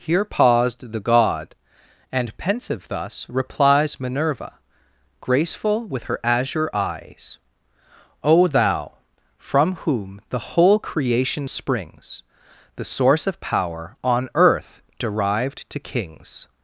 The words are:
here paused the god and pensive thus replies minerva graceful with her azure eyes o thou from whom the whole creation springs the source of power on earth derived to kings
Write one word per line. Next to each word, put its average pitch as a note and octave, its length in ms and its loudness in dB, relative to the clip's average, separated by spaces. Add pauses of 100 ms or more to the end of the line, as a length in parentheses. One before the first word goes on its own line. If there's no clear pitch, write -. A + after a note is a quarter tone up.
here F3+ 240 0
paused B2 680 2
the A2 60 -2
god G2+ 560 2 (560)
and B2 240 -4
pensive F3+ 520 -4
thus F#2 420 -6
replies C#3 720 2
minerva C3+ 580 -4 (640)
graceful G#3 680 0
with C3+ 180 -6
her - 180 -4
azure C3 500 -2
eyes F2 640 -6 (880)
o E3+ 240 6
thou G#2 500 0 (400)
from E3 380 0 (100)
whom G2+ 340 -2 (100)
the - 280 -4
whole F#3+ 220 6
creation C3 680 -2
springs - 760 -4 (540)
the A2+ 80 -6
source C3+ 420 2
of - 140 -6
power F2 600 -4
on B2+ 320 0
earth C#3+ 480 2 (180)
derived G#2+ 720 -2
to - 80 -6
kings - 680 -8 (160)